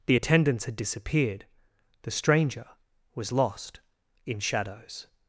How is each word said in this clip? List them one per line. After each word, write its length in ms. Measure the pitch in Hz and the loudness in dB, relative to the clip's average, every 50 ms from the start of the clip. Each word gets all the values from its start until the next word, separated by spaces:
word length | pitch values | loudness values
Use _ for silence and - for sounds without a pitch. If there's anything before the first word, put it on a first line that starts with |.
| _ | _
The 100 | - 127 | 4 2
attendants 520 | 117 - - 160 165 156 143 127 113 - | 4 4 4 4 6 6 4 2 0 -4
had 120 | - 113 | -8 -6
disappeared, 680 | - 110 - - 95 - - - 156 135 110 98 98 - _ _ _ _ _ _ _ _ _ _ _ - | -6 -6 -6 -6 -8 -6 -2 0 0 0 0 -2 -8 -14 _ _ _ _ _ _ _ _ _ _ _ -12
the 80 | - | -8
stranger 560 | - - - - 151 160 160 135 - 120 - - - _ _ _ _ _ _ _ _ | -8 -2 2 4 4 4 2 0 -2 -6 -14 -16 -20 _ _ _ _ _ _ _ _
was 180 | - 107 101 | -8 -6 -2
lost 500 | 120 131 131 117 110 - - - - - _ _ _ _ _ _ _ _ _ | 0 0 0 0 -2 -10 -16 -16 -18 -20 _ _ _ _ _ _ _ _ _
in 120 | - 113 104 | -8 -6 -4
shadows. 680 | - - - 110 101 95 98 107 101 - - - - _ _ _ _ | -4 -2 -2 -2 -2 -4 -10 -16 -16 -16 -16 -16 -16 _ _ _ _